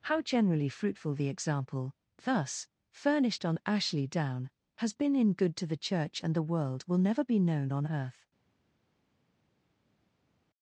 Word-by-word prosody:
How 310 +1 +2
generally 195 - +3
fruitful 160 -1 -3
the 140 0 -1
example 135 -2 -3 0.3
thus 260 +2 -1 0.2
furnished 275 -11 +2
on 165 -1 0
Ashley 190 -9 +1
Down 130 -4 -3 0.3
has 230 -1 -1
been 285 +4 +2
in 225 -7 +5
good 180 -3 +1
to 180 - -3
the 160 0 -3
church 160 0 -2
and 165 - +1
the 165 0 +1
world 150 -5 -2
will 180 0 +2
never 205 +10 +4
be 235 -6 +2
known 155 -7 +2
on 140 +2 -1
earth. 140 -5 -5
165 Hz, 145 wpm, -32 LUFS, 140-210 Hz, 0.3 s, in